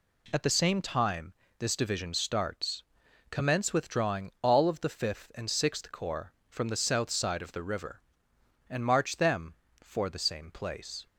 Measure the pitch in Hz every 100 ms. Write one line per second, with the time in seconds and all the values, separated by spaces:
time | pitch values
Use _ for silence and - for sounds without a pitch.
0 | _ _ - 147 143 - 170 196 - 131
1 | 113 87 80 - _ _ 117 - 113 95
2 | 87 85 - 110 85 - - - _ _
3 | _ _ _ - 143 170 - 165 - 120
4 | 107 98 98 _ 123 123 165 165 156 -
5 | 113 101 - - 110 - 151 - - -
6 | 92 78 - _ _ - 113 110 - 120
7 | 113 - 98 87 87 87 87 104 65 -
8 | _ _ _ _ _ _ _ 127 120 131
9 | - - 135 104 82 - _ _ - -
10 | 95 - - 80 80 - 95 71 - -
11 | -